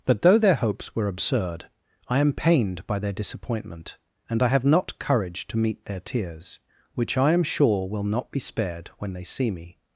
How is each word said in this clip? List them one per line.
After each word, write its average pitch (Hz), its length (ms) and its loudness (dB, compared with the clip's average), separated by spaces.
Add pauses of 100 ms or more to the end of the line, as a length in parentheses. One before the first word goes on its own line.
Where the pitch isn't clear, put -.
But 117 160 2
though 190 160 8
their 202 180 4
hopes 110 400 -2
were 104 120 0
absurd, 92 580 -2 (420)
I 127 120 2
am 147 140 2
pained 117 540 0
by 101 120 -2
their 101 140 -4
disappointment, 101 840 -6 (320)
and 113 120 2
I 123 60 4
have 123 180 2
not - 340 2
courage 95 480 -2
to 117 100 -4
meet 110 280 -2
their 98 140 -6
tears, 87 600 -6 (340)
which 120 240 -2
I 139 160 4
am 175 100 4
sure 104 440 2
will 101 160 -4
not 104 280 -2
be 143 80 -2
spared 87 580 -2
when 98 160 -6
they 90 100 -8
see 117 280 0
me." 85 260 -10 (180)